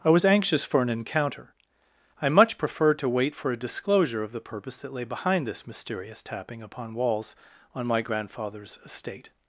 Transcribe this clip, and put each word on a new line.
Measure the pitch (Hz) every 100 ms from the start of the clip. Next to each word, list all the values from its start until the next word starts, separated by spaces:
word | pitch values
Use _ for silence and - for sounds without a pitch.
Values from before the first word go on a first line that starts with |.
I | 160
was | 170
anxious | 190 208 196 151
for | - 139
an | 123
encounter; | 113 117 156 143 - - _ _ _ _ _ _ _
I | 143
much | 165 226 -
preferred | 147 - 156 151
to | 131
wait | 123 139
for | - 135
a | 120
disclosure | 120 - - 202 156 113
of | 107
the | 113
purpose | - 110 113 -
that | 135
lay | 131
behind | 117 120 185 190 123
this | 95 -
mysterious | 110 - 104 101 110
tapping | - 107 92 117
upon | 107 - 113
walls | 113 123 107 110 - - - _
on | 135 120
my | 117
grandfather's | 113 107 104 - 107 104 104 -
estate. | - - - 98 - _